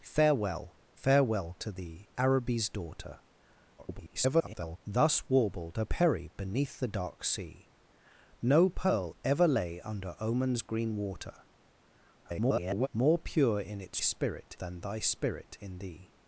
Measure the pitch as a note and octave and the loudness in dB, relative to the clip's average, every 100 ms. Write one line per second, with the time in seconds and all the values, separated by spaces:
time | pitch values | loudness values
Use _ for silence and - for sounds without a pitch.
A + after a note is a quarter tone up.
0 | - - D#3 C3+ G2+ D#2+ - _ _ - | 0 4 4 4 0 -2 -8 _ _ -4
1 | C3 C#3 B2+ G#2+ E2+ F2 A2+ F#2 F2 E2 | 4 4 4 2 -2 -6 -8 -6 -10 -12
2 | G#2 - C3 C3+ B2 A#2 A2 G#2+ E2 - | -12 0 2 2 2 0 0 -2 -8 -10
3 | D#2+ D#2+ _ _ _ _ _ - - F2 | -12 -14 _ _ _ _ _ -14 -10 -10
4 | E2 - C3 D#3 - - E2+ E2+ - G#2 | -8 0 2 2 0 -8 -8 -8 -2 2
5 | D#3 - - C3 G#2+ F2+ E2+ A2 G#2+ - | 4 4 2 2 2 -2 -6 -4 0 2
6 | E3+ F2+ D#2+ - F#2+ A2 C#3+ - A#2+ G2+ | 4 2 -6 -8 -4 -2 -2 -4 -4 -2
7 | F2+ - - - E2+ D#2 - _ _ _ | -4 -2 -2 -2 -4 -14 -20 _ _ _
8 | - - - - B2 C#3+ F#3 - F#3 A2 | -20 -20 -20 -4 4 6 4 2 0 0
9 | F2 - - C#3+ E3+ A#2+ F2 E2+ - G#2+ | -2 -4 -2 4 4 4 0 -6 -6 -6
10 | F#2 - A2 A#2+ C3 A#2+ - A2+ A2+ G#2 | -6 -4 -2 0 0 -2 -2 -4 -2 -2
11 | G2+ F#2+ - - _ _ _ _ _ _ | -4 -6 -12 -14 _ _ _ _ _ _
12 | _ _ - G2+ A#2 - F#2 F#2+ C3 G#2+ | _ _ -8 -2 0 0 -2 -2 -2 2
13 | C3+ E3 - D#3+ B2+ G#2 F#2 G2+ F#2+ - | 2 2 0 2 2 2 -4 -8 -6 -2
14 | - - B2 D#2 - - F2 F2+ G2 A2 | 0 0 -4 -4 -14 -10 -10 -8 -8 -2
15 | - - C3 D#2 - - G2+ F2+ G2 D#2+ | -2 0 -2 -4 -12 -14 -12 -10 -10 -12
16 | F2+ _ | -18 _